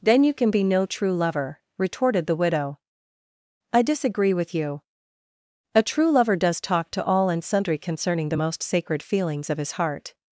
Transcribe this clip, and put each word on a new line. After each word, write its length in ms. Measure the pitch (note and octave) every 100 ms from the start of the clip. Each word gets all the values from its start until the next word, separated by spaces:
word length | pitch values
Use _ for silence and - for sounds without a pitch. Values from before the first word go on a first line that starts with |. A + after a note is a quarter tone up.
"Then 220 | G3+ B3
you 100 | C#4+
can 160 | C#4+ A3+
be 140 | G3+
no 220 | F#3+ F#3
true 280 | F#3+ - F#3+
lover," 480 | F3+ E3 D#3+ C3 - _ -
retorted 480 | F#3+ - B3+ G3+
the 100 | D#3
widow. 440 | D#3+ F3 D#3+ C#3+ C#3+ _ _ _ _ _ _ _ _ _
"I 100 | A#3+
disagree 520 | A#3+ D4+ B3+ G3+ G3
with 200 | F3+ E3+
you. 260 | E3 D3 D3 _ _ _ _ _ _ _ _ _
A 80 | A3
true 280 | A3 - E4
lover 240 | C#4 A3+
does 240 | F#3 F3 E3+
talk 320 | - F3 E3
to 120 | F#3+
all 260 | - F#3+ F#3+
and 140 | E3+
sundry 340 | - G3+ F#3+ D#3
concerning 520 | - D#3+ F#3 E3+ D3+
the 80 |
most 280 | D#3 D#3+ -
sacred 400 | - F3+ - D3+
feelings 480 | - G3 F3 D3 D3
of 80 | D3+
his 140 | C#3+
heart. 420 | - E3 C#3+ - _ _